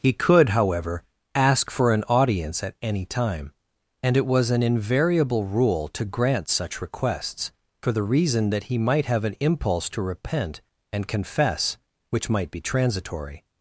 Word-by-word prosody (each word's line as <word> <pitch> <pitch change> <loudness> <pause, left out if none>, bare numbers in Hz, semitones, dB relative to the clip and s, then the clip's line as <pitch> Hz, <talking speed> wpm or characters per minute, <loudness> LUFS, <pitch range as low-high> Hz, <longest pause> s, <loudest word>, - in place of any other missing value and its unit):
He 130 -1 +4
could, 165 +2 +6
however, 85 -6 0 0.3
ask 135 -1 +4
for 120 -4 +3
an 105 -1 +1
audience 105 - +2
at 95 - -6
any 105 -5 -3
time, 95 - -3 0.5
and 130 0 +2
it 135 - +3
was 130 -2 +2
an 120 -1 +2
invariable 125 +2 +2
rule 100 -6 +1
to 115 - -5
grant 120 - -1
such - - -1
requests, - - -4 0.3
for 125 - 0
the 110 -1 -1
reason 115 - +2
that 105 -1 -2
he 125 -2 -3
might 130 +6 +1
have 115 -3 0
an 105 -3 -2
impulse 100 - 0
to 110 - -4
repent 90 -2 -5 0.3
and 100 -1 -4
confess 100 -4 0 0.3
which - - -2
might 95 -8 -1
be 85 - -9
transitory. 90 - -3
115 Hz, 165 wpm, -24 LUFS, 95-130 Hz, 0.5 s, could